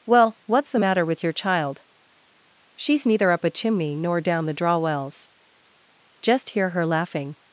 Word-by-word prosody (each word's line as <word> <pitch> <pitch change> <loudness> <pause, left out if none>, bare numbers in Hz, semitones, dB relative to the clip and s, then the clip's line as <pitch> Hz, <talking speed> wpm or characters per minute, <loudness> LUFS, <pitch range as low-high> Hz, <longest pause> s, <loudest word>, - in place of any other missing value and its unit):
"Well, 230 -1 +5
what's 255 +6 +1
the 250 - +1
matter 190 -5 +3
with 165 +1 -3
your 165 -1 -1
child? 160 -6 -2 0.9
She's 295 -3 +1
neither 215 -5 +4
up 170 0 +1
a 170 - +1
chimney 165 -5 -1
nor 175 +1 -1
down 165 -1 -1
the 155 - -2
draw 170 +2 +1
wells. 150 -3 -4 0.9
Just 250 +3 +2
hear 190 -4 0
her 175 -2 -1
laughing." 160 -3 -3
175 Hz, 170 wpm, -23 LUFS, 160-220 Hz, 0.9 s, Well